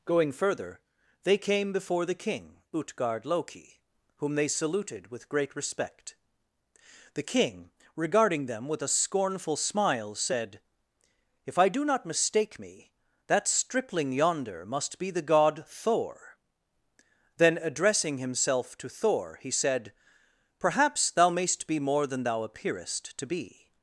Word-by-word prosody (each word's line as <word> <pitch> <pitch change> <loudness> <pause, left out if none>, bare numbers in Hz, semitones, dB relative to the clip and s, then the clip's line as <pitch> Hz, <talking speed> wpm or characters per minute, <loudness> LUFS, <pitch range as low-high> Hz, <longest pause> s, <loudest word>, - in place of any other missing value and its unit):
Going 170 -4 +3
further, 135 - -2 0.4
they 195 +3 +5
came 200 0 0
before 180 -2 -1
the 180 +1 -2
king, 170 - -6 0.2
Utgard 120 -6 -4
Loki, 170 +1 -5 0.4
whom 145 0 -3
they 150 0 +2
saluted 160 +4 -3
with 120 - -14
great 145 -1 -1
respect. 145 -1 -6 1.0
The - - -5
king, 90 -1 0 0.3
regarding 165 -2 +3
them 125 0 -8
with 155 0 -4
a 140 - -4
scornful 190 +3 +1
smile, 145 - 0
said, 115 +2 -2 0.8
"If - - -11
I 180 +2 +7
do 275 +7 -2
not 265 -8 0
mistake 205 +6 +1
me, - - -18 0.4
that - - +3
stripling 180 - +1
yonder 150 0 0
must 140 +2 -4
be 185 +2 -4
the 180 -1 -2
god 155 0 +4
Thor." 475 - -3 1.0
Then 165 0 +7
addressing 165 -2 +2
himself 125 0 0
to - - -11
Thor, 80 - -1
he 130 - -9
said, 125 -6 +1 0.7
"Perhaps 295 +2 +3
thou 175 0 +7
mayst 180 0 0
be 155 -1 0
more 145 +1 +1
than 130 -2 -4
thou 115 -2 -1
appearest 110 - -6
to - - -7
be. - - -8
160 Hz, 140 wpm, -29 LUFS, 135-195 Hz, 1.0 s, I